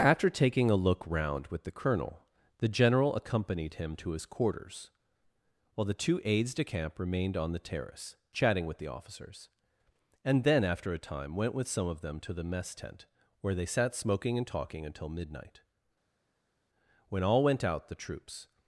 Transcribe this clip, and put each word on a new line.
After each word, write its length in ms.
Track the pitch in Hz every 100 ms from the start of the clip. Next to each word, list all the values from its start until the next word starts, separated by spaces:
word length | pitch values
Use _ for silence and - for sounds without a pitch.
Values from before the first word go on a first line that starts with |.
After 300 | 139 156 190
taking 400 | - 131 131 120
a 40 |
look 300 | 98 92 90
round 400 | 82 80 76 71 69
with 140 | 82
the 80 | 92
colonel, 540 | - 139 101 60 - _ _ _ _
the 100 | 120
general 480 | 107 120 127 143
accompanied 600 | 107 - 110 101 87 78
him 200 | - 80 80
to 160 | 90
his 120 | 80
quarters; 640 | - - 117 - - - - _ _ _ _ _ _ _ _
while 100 | -
the 80 | 101
two 260 | 101 - 180
aides 320 | 107 107 120
de 80 | 131
camp 340 | - 92 78 -
remained 400 | 90 90 95 95
on 140 | 80
the 80 | 85
terrace, 560 | - 78 58 - - - _
chatting 340 | - 123 95
with 140 | 80 78
the 80 | 76
officers; 640 | 64 - - - - - _ _ _ _ _ _ _
and 180 | 135 135
then, 200 | 139 151
after 280 | 92 87 98
a 60 | 85
time, 380 | - 71 71
went 180 | 87 113
with 140 | 131 127
some 180 | -
of 160 | 87 78
them 180 | 80 78
to 140 | -
the 100 | 85
mess 300 | 85 90 90
tent, 320 | - - - - _ _ _
where 120 | 101
they 140 | 90 90
sat 260 | - 123
smoking 460 | - 113 101 120 120
and 80 | 120
talking 400 | 82 67 80 76
until 200 | - 78
midnight, 540 | 82 78 73 - - _ _ _ _ _ _ _ _ _ _ _ _ _ _ _
when 140 | 98
all 220 | 92 120
went 180 | 143 135
out. 260 | 95 78 -
The 60 |
troops 540 | - - 78 - - - _